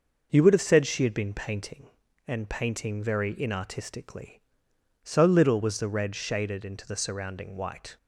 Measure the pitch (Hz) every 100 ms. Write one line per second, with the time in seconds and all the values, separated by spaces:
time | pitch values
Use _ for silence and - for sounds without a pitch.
0 | _ _ _ 143 175 196 - 160 143 -
1 | 123 107 101 101 - 104 - - - _
2 | _ _ - 117 107 - 120 110 113 104
3 | 110 107 104 107 123 98 95 - - -
4 | - - - _ _ _ _ _ _ _
5 | - - 170 175 139 110 110 101 110 104
6 | 104 101 - 107 104 98 98 98 - 101
7 | - 98 95 92 92 95 92 - - -